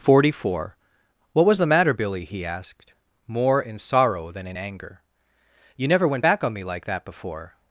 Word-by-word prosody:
Forty 140 +2 +5
four 85 -4 -5 0.6
What 165 +2 +5
was 210 -1 +5
the 175 - +3
matter, 155 -1 +5
Billy?" 100 -6 -5
he 100 -2 -8
asked, 85 +1 -11 0.3
more 130 +4 +1
in 110 -3 -13
sorrow 105 -8 +1
than 95 +1 -12
in 90 0 -11
anger." 95 0 -12 0.7
You 135 +3 -3
never 180 -1 +4
went 135 -2 -3
back 185 +6 +3
on 120 - -1
me 100 -3 -9
like 90 -1 -8
that - - -5
before." - - -13
115 Hz, 185 wpm, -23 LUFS, 95-150 Hz, 0.7 s, Forty